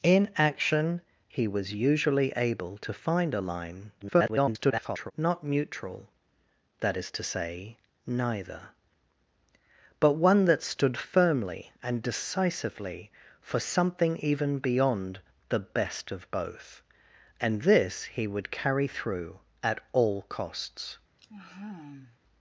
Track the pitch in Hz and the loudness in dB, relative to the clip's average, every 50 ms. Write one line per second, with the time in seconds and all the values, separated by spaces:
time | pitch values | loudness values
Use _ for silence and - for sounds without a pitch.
0 | - 175 185 196 202 196 - - 151 151 147 - - - 156 151 156 165 175 170 | 6 6 6 6 6 2 2 2 2 2 2 0 0 2 2 2 2 0 -2 -4
1 | _ _ _ _ _ _ - - 117 104 98 101 95 95 104 104 117 139 151 151 | _ _ _ _ _ _ -2 -2 0 0 0 -2 -2 -2 -4 0 2 2 2 4
2 | - 151 139 139 139 131 - - 123 120 113 - 90 87 98 104 - - 107 - | 2 2 2 2 0 0 0 0 0 0 0 -2 -6 -10 -10 -10 -8 -10 -10 -4
3 | - 160 170 175 175 160 123 104 95 90 87 87 85 85 87 95 101 110 _ _ | -2 0 0 0 0 0 0 -2 -2 -2 -4 -6 -6 -10 -12 -12 -16 -18 _ _
4 | - 101 - 175 - - 110 120 139 135 110 - - 139 - - - - 101 - | -12 -2 0 0 0 2 2 2 2 2 0 2 0 2 2 2 -4 -4 -6 -6
5 | - 117 _ - 156 170 175 170 - 143 143 143 147 - - - - 92 95 98 | -8 -10 _ -2 0 0 0 -2 -2 -2 -2 -2 -2 -4 -8 -10 -10 -10 -10 -12
6 | 107 _ _ _ _ _ _ _ _ _ _ _ _ _ _ _ - 104 92 92 | -14 _ _ _ _ _ _ _ _ _ _ _ _ _ _ _ -2 0 0 -2
7 | 87 - - - 95 - - 95 85 85 85 87 95 110 117 _ _ _ _ _ | -6 -8 -10 -10 -8 -6 -4 -4 -4 -6 -6 -10 -12 -14 -16 _ _ _ _ _
8 | _ - 120 123 123 120 113 101 92 - - - - - _ _ _ _ _ _ | _ -4 -2 -2 0 -2 -2 -4 -6 -8 -12 -14 -14 -18 _ _ _ _ _ _
9 | _ _ _ _ _ _ _ _ _ _ _ _ _ _ _ _ _ _ _ _ | _ _ _ _ _ _ _ _ _ _ _ _ _ _ _ _ _ _ _ _
10 | - 147 143 160 160 180 202 208 190 180 156 - - - - - 143 131 123 - | 4 4 6 6 6 6 8 8 8 6 4 4 2 -8 0 2 2 2 2 -2
11 | - - - 185 180 175 151 127 104 90 87 92 - - _ _ - 123 123 117 | -8 2 4 4 6 6 4 2 0 -4 -6 -8 -12 -16 _ _ -4 -2 -2 -2
12 | 117 127 113 - - - - 190 190 180 - - - 107 - - 101 92 90 87 | -2 -4 -6 -4 -8 -6 -2 0 0 0 0 -2 -6 -6 -6 -6 -8 -8 -8 -8
13 | 98 - _ - - - - _ _ - - 117 - - - 180 175 180 175 - | -12 -16 _ -20 -20 -20 -20 _ _ -2 -2 -2 -2 0 2 2 2 2 2 2
14 | 175 165 165 - - 151 147 139 147 143 143 135 135 131 123 127 135 135 120 98 | 0 0 2 0 0 0 0 2 0 0 0 0 0 0 2 4 4 2 2 0
15 | 95 92 92 90 _ _ _ _ _ _ 123 110 101 _ _ 117 104 - - - | -4 -6 -8 -12 _ _ _ _ _ _ -2 -2 -2 _ _ -2 -2 -2 -4 -12
16 | - - 98 90 - _ - 98 87 87 85 - - - - - _ _ _ _ | -10 -10 -10 -10 -8 _ -4 -4 -4 -4 -8 -14 -18 -20 -20 -20 _ _ _ _
17 | _ _ - - - _ _ _ - 113 110 104 127 180 214 160 98 92 - - | _ _ -20 -20 -20 _ _ _ -2 0 0 2 4 6 6 6 6 2 -4 -10
18 | - - - - 110 104 101 101 101 - - - - 139 135 139 139 135 - - | -12 -8 -6 -4 -4 -2 -2 -4 -6 -6 -10 -2 -2 0 0 2 0 -2 -4 -6
19 | - 117 98 90 85 85 92 - _ _ _ _ - 113 110 - - _ - 127 | -4 -4 -4 -4 -6 -8 -12 -18 _ _ _ _ -2 -2 -2 -2 -8 _ 2 4
20 | 120 107 101 98 - _ - - 98 82 - - - - _ - - - - - | 4 4 2 -2 -6 _ -6 -6 -6 -6 -6 -10 -10 -10 _ -12 -12 -12 -14 -16
21 | _ _ _ _ - _ 214 202 180 175 175 190 202 214 202 170 151 143 143 139 | _ _ _ _ -20 _ -18 -18 -18 -18 -16 -14 -14 -12 -12 -14 -14 -16 -16 -16
22 | 131 120 117 _ _ _ _ _ | -18 -20 _ _ _ _ _ _